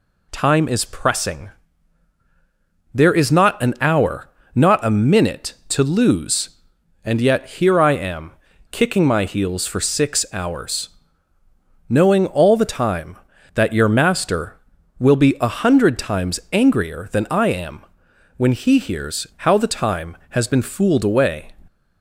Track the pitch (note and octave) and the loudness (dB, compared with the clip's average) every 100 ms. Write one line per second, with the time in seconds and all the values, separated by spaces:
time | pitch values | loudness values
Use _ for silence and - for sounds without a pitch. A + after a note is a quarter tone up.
0 | _ _ _ - C#3+ D#3 D3+ A#2+ - - | _ _ _ -4 0 2 0 -4 -6 -4
1 | C3 A#2+ - D#2 G2+ _ _ _ _ _ | -2 -2 -6 -10 -16 _ _ _ _ _
2 | _ _ _ _ _ _ _ _ _ A#2 | _ _ _ _ _ _ _ _ _ 2
3 | E3 E3 C3 D#3+ G3 - B2 - D3 D#3+ | 4 4 2 4 2 2 -4 0 0 2
4 | F#2+ C#2 - _ _ A#2+ E3 G#3 A2+ G#2 | 0 -2 -16 _ _ 2 2 2 2 2
5 | A#2+ G#3+ A#2 - - - - - C#3 F#3 | 4 2 2 -2 -14 -16 -6 -2 0 2
6 | A#3+ F#2+ C2+ - - _ _ _ _ _ | 2 0 -2 -6 -6 _ _ _ _ _
7 | A2 A#2 B2+ C3 - - F#3 F3+ D3+ C3+ | -6 0 0 0 -4 -2 2 4 2 0
8 | F#2 E2 D#2+ _ _ _ _ - A#3 G3+ | -4 -8 -14 _ _ _ _ -2 0 2
9 | D3+ A2 F#2+ G2+ F#2+ F2+ - F#2+ - - | 2 2 -2 -2 -4 -4 -6 -6 -6 -4
10 | D3 - - G2+ F2+ D#2 - - - _ | -4 -4 -6 -8 -8 -10 -10 -10 -10 _
11 | _ _ _ _ _ _ _ _ _ B2 | _ _ _ _ _ _ _ _ _ 2
12 | F#3+ G3 F#3 D3 F3+ A3+ A3 - A#2 F2 | 4 2 0 2 4 4 0 -2 -4 -4
13 | D#2+ - _ _ _ - A2 A2 A2 A2+ | -8 -20 _ _ _ -2 0 2 2 4
14 | E3 F3+ - E2+ E2 - _ _ _ _ | 2 0 -4 -6 -6 -16 _ _ _ _
15 | B2+ C#3+ C#3 - A#2+ - A#3 C4+ G3+ A#2 | 2 4 4 2 -4 -2 2 4 4 0
16 | - G2 F2+ F2+ _ G3 C4 C#3+ E2 D2+ | -6 -4 -4 -6 _ 2 2 2 -4 -8
17 | G2+ G#2+ G#2+ F3+ A3 F#2 E2 C#2+ _ _ | -4 -4 -2 -2 -2 -4 -8 -14 _ _
18 | _ _ _ - B2 B2 - C4+ - D#2+ | _ _ _ -2 0 0 2 0 0 -8
19 | C#2+ - - _ D#3+ G#3 A#3 - A2+ F2 | -8 -10 -12 _ 0 2 0 -2 -2 -4
20 | E2 - _ B2+ A#2 C3+ - - G3 C#3 | -8 -16 _ -4 0 -2 -2 -2 0 2
21 | G#2 A2+ B2 D#2 - - - _ _ _ | 2 2 0 -2 -14 -20 -20 _ _ _